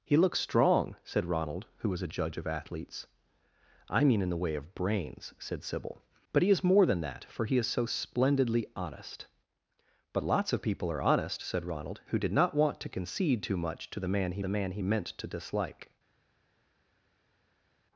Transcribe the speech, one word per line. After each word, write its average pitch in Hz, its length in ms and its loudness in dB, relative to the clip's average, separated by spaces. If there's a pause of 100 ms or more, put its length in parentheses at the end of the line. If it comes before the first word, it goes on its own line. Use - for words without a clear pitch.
"He 143 140 4
looks 175 220 4
strong," 123 640 4
said 95 220 -2
Ronald, 82 420 -2 (120)
who - 100 0
was 90 120 -2
a 90 60 -4
judge 80 300 -4
of 82 100 -6
athletes. 80 600 -6 (840)
"I 104 140 2
mean 107 180 6
in 90 100 0
the 85 100 -2
way 82 140 0
of 76 200 -8
brains," 90 640 -2
said - 260 -8
Sybil. - 380 -8 (320)
"But 147 100 6
he 196 60 4
is 185 140 4
more 185 220 6
than 98 160 2
that, 71 240 -6
for - 200 -4
he 127 120 2
is 117 100 0
so 120 180 0
splendidly 123 920 0
honest." - 520 -8 (840)
"But - 120 0
lots 123 300 2
of 117 80 0
people 95 300 0
are 73 100 -2
honest," 95 420 0
said 85 220 -4
Ronald, 80 420 -6
who - 120 0
did 92 140 0
not 151 220 0
want 147 240 0
to - 100 -8
concede 113 540 -2
too 95 140 -2
much 85 340 -4
to - 80 -6
the 92 120 -2
man 95 200 0
he 95 120 -4
the 95 120 -2
man 101 200 -2
he 98 120 -6
meant 98 260 0
to - 200 -10
dislike. - 680 -6 (2000)